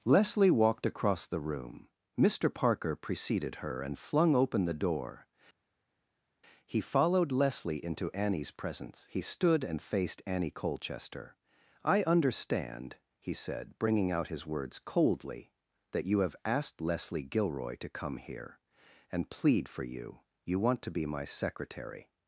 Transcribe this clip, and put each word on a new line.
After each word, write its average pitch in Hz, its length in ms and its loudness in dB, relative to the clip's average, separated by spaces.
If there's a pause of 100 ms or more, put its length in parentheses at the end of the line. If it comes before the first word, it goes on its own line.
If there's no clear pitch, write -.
Leslie 196 480 6
walked 110 320 4
across - 440 0
the 87 120 -2
room. 64 480 -6 (300)
Mister 160 320 4
Parker 104 460 0
preceded 85 600 -2
her 65 280 -6
and 69 160 -6
flung 156 360 2
open 123 300 2
the 85 80 0
door. 76 540 -4 (1400)
He 113 120 0
followed 165 520 2
Leslie 127 520 0
into 85 280 -4
Annie's 95 400 -2
presence. - 580 -10
He - 100 -4
stood 160 440 2
and 82 180 -4
faced 95 420 -2
Annie 90 280 -2
Colchester. - 840 -8 (480)
"I 185 200 2
understand," 92 920 0 (220)
he 87 140 -6
said, - 460 -8
bringing 107 320 4
out 85 160 0
his 78 180 -6
words 73 320 -4
coldly, 73 760 0 (380)
"that 82 160 -4
you 101 140 4
have 90 260 0
asked 127 340 -2
Leslie 82 440 -2
Gilroy 67 540 -2
to - 120 -8
come 69 280 -6
here 57 420 -12 (520)
and 87 200 -4
plead 117 360 2
for - 160 -8
you. 60 360 -8 (260)
You 92 140 0
want 120 240 0
to 98 80 -6
be 80 160 -2
my 73 160 -4
secretary?" - 880 -8 (160)